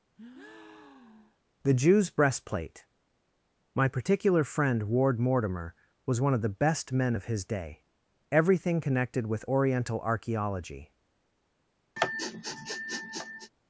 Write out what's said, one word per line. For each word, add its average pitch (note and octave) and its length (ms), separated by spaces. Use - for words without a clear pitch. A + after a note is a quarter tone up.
The C3+ 120
Jew's F3 340
Breastplate - 760
My C3+ 120
particular F3 560
friend, B2 440
Ward B2 320
Mortimer, G#2 560
was A#2+ 120
one C#3 140
of A2+ 80
the A2 80
best C#3+ 420
men B2+ 220
of G#2+ 140
his G#2+ 180
day E2+ 400
everything E3+ 480
connected B2+ 480
with G#2+ 220
Oriental B2+ 540
archaeology. G2+ 920